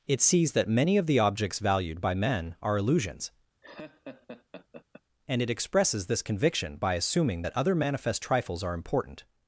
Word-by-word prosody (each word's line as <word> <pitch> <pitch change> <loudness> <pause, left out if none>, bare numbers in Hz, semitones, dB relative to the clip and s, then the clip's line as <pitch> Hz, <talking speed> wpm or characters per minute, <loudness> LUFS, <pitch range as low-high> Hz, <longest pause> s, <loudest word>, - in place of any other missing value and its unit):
It 135 -4 0
sees 165 +3 +6
that - - +2
many 135 - +3
of 195 -5 +1
the 145 -5 +4
objects 105 -2 0
valued 95 -5 -1
by 90 - 0
men 90 -3 -2
are 105 -1 0
illusions, 100 - -1 2.0
and 125 -2 -1
it 120 - -2
expresses 120 - +1
this 115 - -1
conviction 95 - -1
by 95 - -1
assuming 90 - 0
that 85 - -6
other 190 0 +1
manifest 140 -7 -2
trifles 100 -9 -2
are 90 -1 -4
important. 85 - -5
110 Hz, 160 wpm, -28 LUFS, 90-140 Hz, 2.0 s, sees